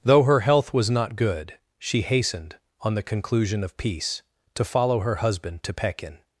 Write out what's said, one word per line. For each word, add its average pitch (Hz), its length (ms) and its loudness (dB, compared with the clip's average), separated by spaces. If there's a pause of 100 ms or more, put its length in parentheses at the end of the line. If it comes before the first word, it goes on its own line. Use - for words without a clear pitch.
Though 139 200 8
her 139 160 4
health 143 340 2
was 113 160 2
not 117 260 -2
good, 98 380 -2 (240)
she - 240 -2
hastened, 95 540 -2 (260)
on 110 140 -2
the 104 80 -4
conclusion 107 600 -2
of - 160 -10
peace, - 460 -6 (320)
to - 80 -2
follow 123 380 2
her 113 160 -2
husband 87 480 -4
to 95 80 -8
Pekin. 87 480 -6 (220)